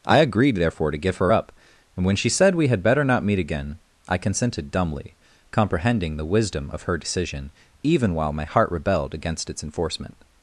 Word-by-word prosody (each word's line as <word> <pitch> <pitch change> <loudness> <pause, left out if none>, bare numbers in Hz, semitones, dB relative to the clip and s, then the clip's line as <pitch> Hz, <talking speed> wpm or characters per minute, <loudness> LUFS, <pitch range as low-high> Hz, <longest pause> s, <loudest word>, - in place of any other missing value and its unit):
I - - +6
agreed, 130 -3 +4
therefore, 80 -3 0
to 75 - -5
give 95 +4 -2
her - - +4
up - - +2 0.5
and 90 - 0
when 95 +1 +3
she 120 +4 +1
said 190 - +5
we 155 -4 +3
had 115 -5 +2
better 140 +10 +4
not 125 -4 +2
meet 100 -1 +1
again 75 -3 -5 0.3
I 90 - 0
consented 105 - -2
dumbly, 80 -6 -4 0.3
comprehending 105 -5 0
the 75 +1 -6
wisdom 95 -6 -1
of - - -9
her - - -1
decision 75 -6 -5 0.3
even 150 - +2
while 80 -2 -1
my 75 0 -5
heart - - +2
rebelled 85 -3 -1
against 80 +1 -5
its - - -8
enforcement. 75 - -6
90 Hz, 195 wpm, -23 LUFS, 75-115 Hz, 0.5 s, I